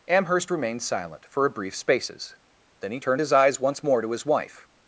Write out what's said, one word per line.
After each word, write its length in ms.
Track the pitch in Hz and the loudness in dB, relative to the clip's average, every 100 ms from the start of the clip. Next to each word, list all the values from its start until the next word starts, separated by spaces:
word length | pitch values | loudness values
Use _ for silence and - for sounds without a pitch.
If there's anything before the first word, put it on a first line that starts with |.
| - | 2
Amherst 440 | 185 170 180 - | 0 2 -2 0
remained 320 | 170 117 120 | -2 -2 -4
silent 440 | - 110 85 78 - | -4 -4 -6 -14 -6
for 200 | - 135 | 0 0
a 40 | |
brief 260 | 117 95 - | 0 -8 -6
spaces; 600 | - 127 - - - - _ _ _ _ | 0 0 -2 -12 -18 -18 _ _ _ _
then 100 | 98 | -10
he 80 | 127 | -6
turned 240 | 131 131 | -2 -2
his 140 | 147 | 4
eyes 280 | 135 139 127 | 6 6 4
once 240 | 131 143 | -2 -2
more 180 | - 123 | 0 0
to 100 | 110 | 0
his 140 | 117 143 | -4 0
wife. 420 | 139 - - - _ | 0 -2 -14 -20 _